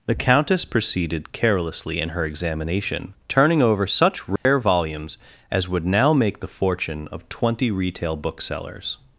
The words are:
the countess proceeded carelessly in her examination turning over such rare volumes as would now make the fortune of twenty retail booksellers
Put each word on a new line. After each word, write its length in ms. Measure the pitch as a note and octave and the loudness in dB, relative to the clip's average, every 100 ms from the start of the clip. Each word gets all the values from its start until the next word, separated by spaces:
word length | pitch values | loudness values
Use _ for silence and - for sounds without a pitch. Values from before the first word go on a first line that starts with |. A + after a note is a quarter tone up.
| - | 0
the 80 | |
countess 500 | A#2 - C3 D3+ F#3 | 0 4 4 4 -2
proceeded 640 | - A#2 - F#2 E2 D#2+ - | 0 -2 0 -2 -2 -4 -6
carelessly 680 | - A#2 F#2+ E2+ - - E2 | 0 2 2 0 -4 -6 -4
in 100 | D#2+ | -4
her 160 | E2 | -4
examination 880 | D#2+ D#2 E2+ D#2+ D#2+ F#2 - E2 - - - | -4 -2 -2 -2 -2 -2 -2 -8 -8 -16 -2
turning 340 | - D3+ E3 | 2 4 4
over 240 | A#2+ G2+ | 4 4
such 420 | G2 - F3+ - - | 0 2 2 2 -6
rare 320 | G2 C3 C#3 | 0 2 2
volumes 600 | G#2+ F2+ E2 D2+ D#2 - - - _ | 4 2 2 -4 -8 -12 -16 -20 _
as 160 | G2 F2+ | -2 0
would 180 | F2 E2+ | -2 2
now 280 | G2+ C3+ | 2 4
make 260 | D3+ A2 - | 4 2 -2
the 80 | - | -14
fortune 640 | - F#2+ F2 - D2+ D2+ | -2 -2 0 -6 -8 -8
of 160 | E2+ - | -12 -12
twenty 420 | - A#2 A2+ A#2+ | -2 -2 0 -2
retail 460 | F#2+ F#2 - E2+ D#2 | 0 -2 -2 -4 -2
booksellers 840 | D#2 - - D#2 E2+ - - - - | -4 -6 -8 -6 -8 -10 -12 -12 -16